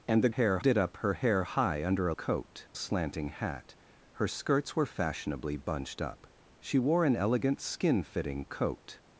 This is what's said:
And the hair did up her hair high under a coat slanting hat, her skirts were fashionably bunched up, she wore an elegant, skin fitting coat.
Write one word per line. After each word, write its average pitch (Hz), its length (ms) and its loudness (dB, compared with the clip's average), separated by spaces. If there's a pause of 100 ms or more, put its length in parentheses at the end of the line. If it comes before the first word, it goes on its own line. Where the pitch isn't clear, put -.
And 110 160 4
the 127 60 4
hair 104 300 2
did 120 180 4
up 95 220 2
her 101 160 0
hair 98 300 2
high 87 400 0
under 92 240 2
a 80 60 0
coat - 640 -4
slanting 80 540 -2
hat, 73 460 -8 (380)
her 104 160 -2
skirts - 460 -2
were 151 120 0
fashionably 76 720 -4
bunched 71 460 -6
up, 62 240 -8 (320)
she - 200 -2
wore 160 260 2
an 131 120 4
elegant, 117 440 0
skin 131 420 0
fitting 71 420 -4
coat. - 560 -6 (200)